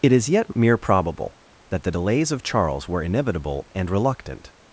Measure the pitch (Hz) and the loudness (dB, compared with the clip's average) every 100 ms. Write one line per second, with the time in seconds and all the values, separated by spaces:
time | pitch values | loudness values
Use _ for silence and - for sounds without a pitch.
0 | 139 127 113 196 220 120 117 117 - 95 | 6 4 4 0 0 2 4 4 2 2
1 | 85 78 50 - _ _ _ 92 92 87 | 2 -6 -10 -10 _ _ _ -4 -2 -2
2 | 92 123 156 139 - 117 82 69 78 87 | 0 0 0 -4 -2 0 0 -2 -4 -4
3 | 82 107 135 85 71 69 - 95 90 98 | 0 -2 -2 -4 -4 -8 -8 -6 -2 0
4 | 131 127 - 65 - _ _ | 0 -2 -10 -14 -18 _ _